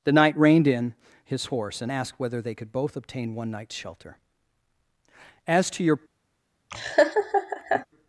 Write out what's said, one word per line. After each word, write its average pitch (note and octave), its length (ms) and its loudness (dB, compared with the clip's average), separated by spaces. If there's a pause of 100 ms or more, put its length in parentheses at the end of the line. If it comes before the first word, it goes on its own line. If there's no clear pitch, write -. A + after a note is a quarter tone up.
The D3 80 0
Knight D3+ 260 6
reined D3+ 300 6
in A#2+ 280 0 (280)
his - 220 -8
horse, G#2+ 360 -8
and A#2 80 -8
asked C3 320 -8
whether A#2+ 220 -4
they A2 140 -8
could G#2+ 180 -16
both C#3+ 240 -4
obtain A#2 380 -10
one A2+ 160 -8
night's A2 240 -12
shelter. E2 420 -16 (1300)
"As F3 240 2
to - 120 -6
your D#3 160 2 (2000)